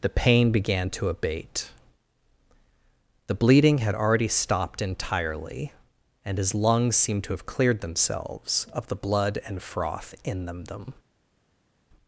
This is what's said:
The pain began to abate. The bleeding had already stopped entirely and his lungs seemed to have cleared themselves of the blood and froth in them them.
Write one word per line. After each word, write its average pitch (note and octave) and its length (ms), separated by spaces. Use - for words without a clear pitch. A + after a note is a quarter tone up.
The A#2 80
pain A#2+ 420
began G2 400
to - 180
abate. - 600
The G#2 80
bleeding C#3 440
had G#2+ 160
already A2 360
stopped - 520
entirely F#2 920
and G2 140
his G2 160
lungs A2+ 420
seemed G2+ 280
to G2+ 100
have - 120
cleared B2 360
themselves - 880
of - 160
the - 80
blood G2+ 500
and F#2+ 160
froth - 640
in F#2 220
them F2 200
them. G#2+ 280